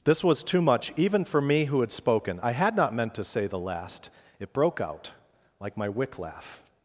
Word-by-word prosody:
This 155 Hz, +1 st, +3 dB
was 160 Hz, -7 st, +3 dB
too 180 Hz, -1 st, +2 dB
much, -, -, +3 dB
even 195 Hz, +3 st, +2 dB
for 150 Hz, -3 st, +1 dB
me 145 Hz, +2 st, +3 dB
who 140 Hz, -2 st, +1 dB
had 115 Hz, -3 st, -1 dB
spoken. 95 Hz, -5 st, -1 dB
I 120 Hz, -, 0 dB
had 200 Hz, -, +2 dB
not 180 Hz, -, +3 dB
meant 115 Hz, -1 st, -3 dB
to 105 Hz, -, -5 dB
say 100 Hz, +3 st, -2 dB
the 95 Hz, -2 st, -6 dB
last. 90 Hz, -1 st, -8 dB, 0.3 s
It -, -, -12 dB
broke -, -, +2 dB
out, -, -, -7 dB, 0.5 s
like 100 Hz, +2 st, -11 dB
my 105 Hz, -1 st, -3 dB
wick 130 Hz, +6 st, -4 dB
laugh. -, -, -13 dB
120 Hz, 220 wpm, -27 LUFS, 100-155 Hz, 0.5 s, This